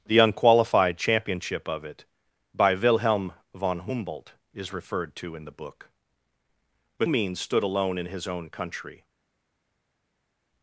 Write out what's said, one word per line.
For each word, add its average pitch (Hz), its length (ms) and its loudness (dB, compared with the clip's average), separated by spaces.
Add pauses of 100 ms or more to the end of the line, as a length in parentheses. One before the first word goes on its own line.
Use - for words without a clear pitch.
The 110 140 6
unqualified 110 760 4
championship 92 720 -2
of 78 160 -6
it 76 200 -14 (480)
by 98 200 4
Wilhelm 104 600 0 (200)
von 90 280 -4
Humboldt 90 520 -8 (200)
is 98 200 -10
referred 87 440 -8
to 82 180 -10
in 80 100 -14
the 76 60 -14
book; - 380 -16 (1080)
but 113 120 0
means 104 360 -2
stood 117 200 0
alone 95 360 -2
in 87 80 -4
his 90 200 -8
own 87 240 -8
country. - 540 -10 (1600)